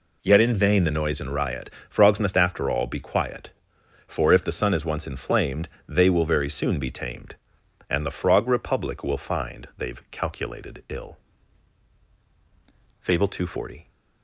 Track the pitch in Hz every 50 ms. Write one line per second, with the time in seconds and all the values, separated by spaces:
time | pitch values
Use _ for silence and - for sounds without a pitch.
0 | _ _ _ _ - 92 101 104 113 120 117 98 101 101 104 101 87 78 73 78
1 | 76 76 73 - 69 67 71 71 71 64 62 60 - - - - - _ - -
2 | 104 104 104 - 107 98 - 95 90 92 - - 71 67 62 60 62 60 - 71
3 | - - - 95 - - - - - - _ _ _ _ _ _ _ _ _ _
4 | _ _ - - 78 78 90 90 - 80 78 - 107 101 95 78 - 80 78 73
5 | - - 67 69 - - - 110 85 69 67 76 82 - - _ _ - 73 80
6 | 90 95 90 85 80 78 80 73 71 71 - - - 135 90 71 67 67 - -
7 | 69 62 58 50 50 - - _ _ _ _ _ _ _ _ _ - _ 64 73
8 | 76 71 - - - 92 90 101 110 127 123 120 - - 135 113 82 67 64 -
9 | - 69 69 67 - - 90 78 64 57 - 60 - - _ - 67 62 64 -
10 | _ _ - - - 85 - - 60 57 57 53 52 57 57 - _ - 73 62
11 | 52 50 - _ _ _ _ _ _ _ _ _ _ _ _ _ _ _ _ _
12 | _ _ _ _ _ _ _ _ _ _ _ _ _ _ _ _ _ _ _ _
13 | _ - 90 85 101 98 - - 90 85 - 58 58 58 60 67 - _ _ _
14 | _ _ _ _